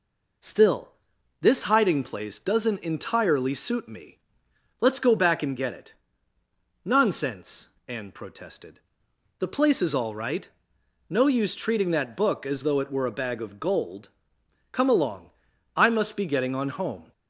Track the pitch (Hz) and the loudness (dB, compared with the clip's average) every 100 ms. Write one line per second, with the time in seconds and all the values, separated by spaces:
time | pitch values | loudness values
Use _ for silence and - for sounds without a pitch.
0 | _ _ _ _ - - 214 113 - _ | _ _ _ _ -6 4 4 4 -6 _
1 | _ _ _ _ 180 269 - 220 202 147 | _ _ _ _ 4 4 4 4 4 2
2 | 123 104 104 - - 226 220 202 165 156 | -2 -8 -8 -6 -2 0 0 -2 -4 -4
3 | - 233 208 143 127 139 - 240 - 101 | 0 0 2 2 0 -2 -2 -4 -6 -16
4 | 71 _ _ _ _ _ _ _ 247 262 | -16 _ _ _ _ _ _ _ 2 4
5 | 254 214 175 165 143 127 127 87 - _ | 4 4 4 2 -2 -2 -4 -6 -16 _
6 | _ _ _ _ _ _ _ _ 175 262 | _ _ _ _ _ _ _ _ 0 2
7 | 240 160 135 98 - - - _ - 120 | 2 2 -2 -4 -8 -8 -8 _ -10 -10
8 | 101 - 101 - 90 - 82 - _ _ | -10 -14 -14 -14 -16 -16 -18 -20 _ _
9 | _ _ _ _ 185 - 294 277 170 131 | _ _ _ _ -6 0 2 2 0 0
10 | 113 104 117 175 - _ _ _ _ _ | -4 -6 -6 -6 -8 _ _ _ _ _
11 | _ 185 285 247 208 - - 226 185 160 | _ 2 2 2 0 -2 -2 0 0 0
12 | 127 113 208 147 135 139 143 143 139 135 | -4 -2 -2 -2 -4 -4 0 -2 -2 -2
13 | 127 113 127 120 110 101 170 190 95 98 | -4 -4 -4 -4 -8 -6 -2 -2 -2 -12
14 | - _ _ _ _ _ _ - 262 214 | -18 _ _ _ _ _ _ 0 4 4
15 | 131 95 82 _ _ _ _ - 220 226 | 2 -4 -16 _ _ _ _ 2 4 4
16 | 208 - 185 139 127 131 139 139 180 95 | 0 -2 -2 0 0 -2 -4 -4 -6 -6
17 | 80 _ | -14 _